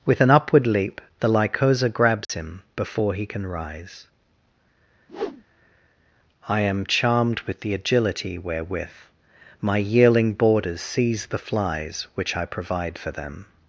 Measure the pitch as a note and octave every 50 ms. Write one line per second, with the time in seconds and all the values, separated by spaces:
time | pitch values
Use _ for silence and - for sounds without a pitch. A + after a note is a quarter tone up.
0 | _ - C3 - C3 B2+ C#3 D3+ - - - C#3+ B2 A#2 G#2+ G2+ F#2+ - - -
1 | - _ _ _ - A2 A2 G#2+ G#2+ G#2 - - C3+ C3+ C3+ A#2+ B2+ A#2+ A2+ -
2 | A#2+ A#2 A2+ G#2+ G2+ - - - D#2+ E2 F2+ F#2+ _ _ _ - G2+ - - -
3 | G#2+ G#2 F#2+ G2 G#2 - - G#2 G2 F#2 F2+ E2 D#2+ D2+ D#2 D#2+ F2+ F#2+ - -
4 | - _ _ _ _ _ _ _ _ _ _ _ _ _ _ _ _ _ _ _
5 | _ _ - - G4+ - - B3 _ _ _ _ _ _ _ _ _ _ _ _
6 | _ _ _ _ _ _ _ _ - - G#2 G#2+ G#2 G2+ G2 G2 F#2+ - - -
7 | - A#2+ A#2+ A#2+ A#2+ A#2+ A2+ - - - F#2+ _ - G#2+ G2+ F#2+ - - B2+ B2
8 | A2+ G2+ F2+ - - F#2+ F2+ F2 F2+ F2 E2 E2 E2 F#2 F#2 E2+ E2 - - -
9 | - _ _ _ _ _ _ _ - - - _ - G#2 G2 G#2 G2+ G2+ A2 A#2+
10 | B2 A#2+ A#2 A#2 A2+ A2+ G#2 - A#2 A2 A2 G#2+ G2 F2+ E2+ E2 - - - -
11 | A#2+ A#2 A2+ G2+ - - - - - - - A2 G2+ F2+ D#2+ D#2 D#2 D#2 E2 -
12 | - - _ - F#2 - - F2+ F2 - - - F2 - F#2 F2+ F2 E2 E2+ -
13 | - D#2+ D#2 - D2 C#2+ C#2+ F#2+ G2+ _ _ _ _